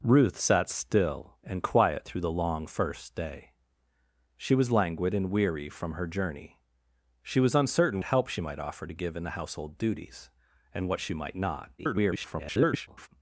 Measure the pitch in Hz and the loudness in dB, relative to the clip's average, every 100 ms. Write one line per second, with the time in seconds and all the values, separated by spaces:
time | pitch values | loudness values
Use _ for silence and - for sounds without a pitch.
0 | 117 139 117 - - 95 - - - 107 | 8 6 6 2 4 4 4 -6 0 2
1 | 85 69 - _ - 92 - 120 98 76 | 2 -2 -12 _ -8 -6 2 4 4 0
2 | - 92 85 85 85 80 78 - 85 - | -6 -4 -2 0 0 -2 -6 -2 -2 -4
3 | - - 80 69 - _ _ _ _ _ | -12 -8 -8 -10 -18 _ _ _ _ _
4 | _ _ _ _ - 131 123 113 87 82 | _ _ _ _ 2 2 6 4 2 0
5 | 90 101 95 104 98 78 73 - 87 78 | 0 0 0 2 2 0 -8 -8 -6 -4
6 | 90 92 92 71 82 _ _ _ _ _ | -4 -2 -4 -4 -14 _ _ _ _ _
7 | _ _ - 135 127 143 147 - 170 98 | _ _ -2 2 4 4 2 2 2 0
8 | - 131 123 - 80 73 76 - 80 85 | 2 0 0 -6 -6 -6 -8 -8 -12 -6
9 | 87 82 82 82 78 - 76 76 113 101 | -6 -4 -8 -8 -8 -8 -10 -4 -2 -2
10 | - - - _ _ _ _ 90 90 92 | -8 -18 -20 _ _ _ _ -6 -2 -2
11 | - 82 76 92 95 76 - - - 104 | -2 -6 -6 -4 -4 -4 -10 -6 -2 2
12 | 101 90 - - 73 - 160 - - - | 2 0 -6 -8 -4 2 2 0 -8 -20
13 | - _ | -20 _